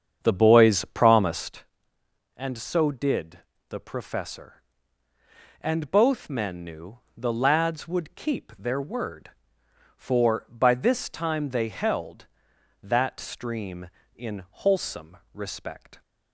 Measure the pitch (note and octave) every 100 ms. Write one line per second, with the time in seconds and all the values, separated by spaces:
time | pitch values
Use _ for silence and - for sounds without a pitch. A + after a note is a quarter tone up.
0 | _ _ A#2 G2 A2 A#2 A2+ G2+ - -
1 | A#2 A2+ F#2 D#2+ - - _ _ _ _
2 | _ _ _ - C3+ A2+ - E3+ D#3 C3
3 | C#3+ A2+ E2 - _ _ _ G2+ - C3
4 | - G#2 F2 - D#2 _ _ _ _ _
5 | _ _ _ - - _ D#3+ D#3+ D3+ G3+
6 | B3 B3+ - C3 G2+ F2+ E2+ D#2+ E2+ A#2+
7 | _ - A#2+ A#2 C3+ D#3 E3 D#3+ - F3+
8 | E3 - D4+ C4+ - - A2 C3+ D3 A#3+
9 | G#2 D#2+ - _ _ _ _ _ _ _
10 | - B2+ A#2 A2 _ A#2 B2+ B2 G3+ B3+
11 | - - E3 D#3 D3 B2 A2+ G2 A3 A2+
12 | E2+ F2+ - _ _ _ _ _ G2 A#2+
13 | C3 - - - A#2+ A2+ G2+ F2 F2+ _
14 | _ - A#2+ G2+ F2+ - G3 F#3+ - -
15 | D#2+ F2+ _ G2+ G2+ - - D2+ _ -
16 | _ _ _